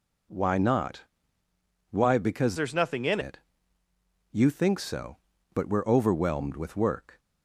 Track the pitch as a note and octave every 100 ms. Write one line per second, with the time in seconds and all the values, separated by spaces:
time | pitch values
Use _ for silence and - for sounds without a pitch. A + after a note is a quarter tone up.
0 | _ _ _ F2+ F#2+ F#2+ G#2 B2+ C2+ -
1 | _ _ _ _ _ _ _ _ _ F#2+
2 | B2 B2+ A2 A#2 B2+ G2 C#3+ D#3 E3 B2+
3 | C3 G#3 - - _ _ _ _ _ _
4 | _ _ _ G#2 C3+ - F3+ G3 - C#2
5 | A#1+ - _ _ _ - - G#2 G#2+ B2+
6 | A2 E2 F2 D2 C#2+ C#2 E2 G2 G#2+ -
7 | - - _ _